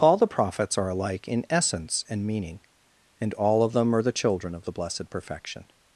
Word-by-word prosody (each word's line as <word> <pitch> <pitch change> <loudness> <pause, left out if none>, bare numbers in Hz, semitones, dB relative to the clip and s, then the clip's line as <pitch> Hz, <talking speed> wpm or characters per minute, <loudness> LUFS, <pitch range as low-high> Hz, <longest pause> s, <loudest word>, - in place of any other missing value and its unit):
All 160 +4 +9
the 235 - +6
Prophets 105 - 0
are 95 -1 0
alike 95 +1 -4
in 120 0 -1
essence 160 - +2
and 105 -2 -3
meaning, 100 -4 -5 0.6
and 105 -3 -3
all 105 +1 +4
of 115 0 +3
them 120 -1 +4
are 115 - +4
the 125 - +1
children 90 -6 -1
of 85 - -14
the - - -5
Blessed 85 -1 -6
Perfection." - - -9
105 Hz, 200 wpm, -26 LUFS, 95-115 Hz, 0.6 s, All